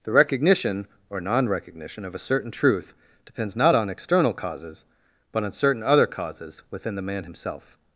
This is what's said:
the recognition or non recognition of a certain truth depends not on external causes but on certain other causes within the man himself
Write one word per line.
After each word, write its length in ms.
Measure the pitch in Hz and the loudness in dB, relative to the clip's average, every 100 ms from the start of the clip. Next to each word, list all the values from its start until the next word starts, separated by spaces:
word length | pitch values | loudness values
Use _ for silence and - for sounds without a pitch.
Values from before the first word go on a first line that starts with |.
the 80 | - | 4
recognition 760 | 123 151 127 156 190 113 98 101 _ _ | 2 2 0 2 2 2 -4 -8 _ _
or 100 | 98 | -8
non 260 | 90 120 120 | 0 0 2
recognition 580 | 92 - 82 78 - | -2 -4 -14 -12 -10
of 100 | 95 | -10
a 40 | 90 | -10
certain 300 | - 131 120 | -2 -2 -2
truth 460 | - 143 95 - _ _ _ | 0 2 2 -4 _ _ _
depends 320 | - - 107 | -14 -8 -6
not 200 | 104 147 | 2 4
on 160 | 131 101 | 4 2
external 420 | 92 - 180 135 | -6 2 4 4
causes 540 | - 90 73 80 78 _ _ _ _ _ | 0 -6 -6 -12 -14 _ _ _ _ _
but 100 | 113 | -4
on 80 | 104 | -4
certain 320 | - 143 120 | 0 0 2
other 220 | 113 147 117 | 4 4 4
causes 580 | - 85 78 80 - _ | 0 -8 -8 -14 -16 _
within 240 | 95 113 98 | -8 -6 -4
the 60 | |
man 240 | 95 98 | -4 -6
himself 540 | 85 85 95 73 - _ _ | -8 -8 -8 -8 -14 _ _